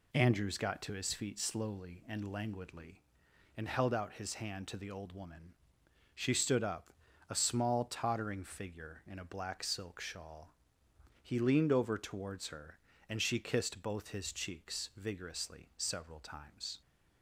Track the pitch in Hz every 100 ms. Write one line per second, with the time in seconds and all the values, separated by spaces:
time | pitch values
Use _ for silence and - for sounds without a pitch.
0 | _ 123 123 101 101 - 104 95 - 98
1 | - - 104 98 - 113 110 98 92 87
2 | - 107 101 104 107 95 90 85 80 -
3 | _ _ _ _ - - 110 - 127 117
4 | 101 - 101 - 110 95 92 101 101 98
5 | 98 92 90 80 85 - - _ _ _
6 | _ - - 120 - 127 110 85 - -
7 | - - - - - 120 120 120 120 -
8 | 117 117 107 98 90 - 95 82 80 80
9 | - 95 87 98 92 92 - - 90 -
10 | - 92 80 78 78 _ _ _ _ -
11 | - - - 123 120 143 160 131 117 107
12 | - 101 98 95 - 78 78 - _ -
13 | - 110 - 120 - 120 - 98 107 104
14 | - 101 - - - 82 - - - 101
15 | 104 95 87 80 - - - - - 90
16 | 82 78 - 76 73 - - - _ _
17 | _ _